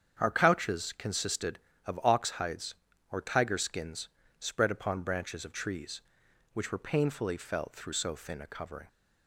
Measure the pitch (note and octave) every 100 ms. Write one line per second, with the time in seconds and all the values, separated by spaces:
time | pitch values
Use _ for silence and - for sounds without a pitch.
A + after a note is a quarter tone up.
0 | _ - A2+ - E3+ F3 - E2+ - -
1 | A2 F#2 G2 - F#2 - _ _ - F2+
2 | A#2+ A#2 - - F2 E2 - - _ _
3 | _ F#2+ - B2+ A#2+ F#2+ - - E2 E2
4 | - _ _ _ - - G#2+ G#2+ G#2 F#2+
5 | F2+ F#2 F2+ E2+ D#2+ - A2 F2+ D2 -
6 | _ _ _ _ _ A2 - G2 - D3+
7 | D3 - G2+ F2 - E2 D2+ - - D#2
8 | F2+ D2+ - D2+ D2 - E2+ C#2+ D2 _
9 | _ _